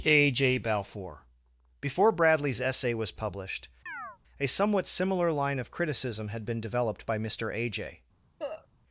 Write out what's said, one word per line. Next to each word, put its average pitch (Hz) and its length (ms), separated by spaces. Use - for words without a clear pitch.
A 147 280
J 127 260
BALFOUR. 101 680
Before 190 320
Bradley's 156 500
essay 123 340
was 110 160
published, 98 560
a 143 60
somewhat 202 400
similar 185 440
line 139 300
of 117 100
criticism 120 580
had 110 160
been 113 140
developed 110 480
by 113 100
Mister 110 360
A 117 160
J 92 340